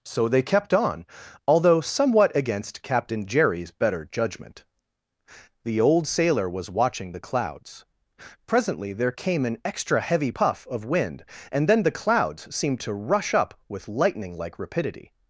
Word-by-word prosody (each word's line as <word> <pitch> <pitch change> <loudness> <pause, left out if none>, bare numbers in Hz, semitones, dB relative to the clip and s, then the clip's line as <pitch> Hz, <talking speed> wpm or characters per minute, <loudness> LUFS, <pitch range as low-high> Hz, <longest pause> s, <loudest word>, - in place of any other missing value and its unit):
So 115 - 0
they 130 +2 +4
kept 200 +9 +1
on, 85 - +2 0.4
although 165 +3 +7
somewhat 225 - +4
against 115 -6 -3
Captain 120 -4 -2
Jerry's 95 - +2
better 85 - -1
judgment. - - -6 1.0
The 115 -1 -2
old 160 +7 +4
sailor 165 - +2
was 90 -1 -8
watching 90 -2 -1
the 90 - -10
clouds. - - -6 0.6
Presently 190 - 0
there 125 +4 0
came 155 +2 -2
an 115 -1 -3
extra - - 0
heavy 160 -7 0
puff 115 - -1
of 120 -4 -6
wind, 115 - -2 0.3
and 140 +3 0
then 215 0 +5
the - - +1
clouds 225 +2 0
seemed 135 -7 -1
to 110 - -5
rush 100 +1 -1
up - - +1
with - - -10
lightning 95 -5 -1
like 85 0 -9
rapidity. - - -6
125 Hz, 155 wpm, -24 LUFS, 100-170 Hz, 1.0 s, although